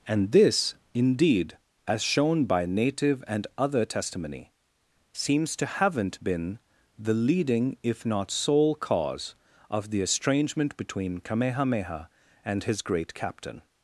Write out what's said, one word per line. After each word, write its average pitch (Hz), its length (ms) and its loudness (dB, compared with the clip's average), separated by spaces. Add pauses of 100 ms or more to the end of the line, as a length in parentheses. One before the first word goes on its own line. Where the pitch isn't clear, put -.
And 104 240 0
this, 156 440 6 (180)
indeed, 127 640 4 (300)
as 107 140 0
shown 151 440 2
by 90 200 2
native 135 640 0
and 107 200 -4 (100)
other 135 280 2
testimony, 78 640 -6 (600)
seems 151 440 0
to - 80 -2
haven't 131 580 -2
been 92 360 -4 (400)
the 110 140 -2
leading 127 720 0
if 117 220 -2
not 104 260 -2
sole 151 440 2
cause 73 600 -2 (340)
of 107 220 -4
the 104 100 0
estrangement 143 760 0
between 92 440 -6
Kamehameha 113 880 -2 (360)
and 101 180 -2
his 110 200 -4
great 85 320 -4
captain. - 480 -10 (200)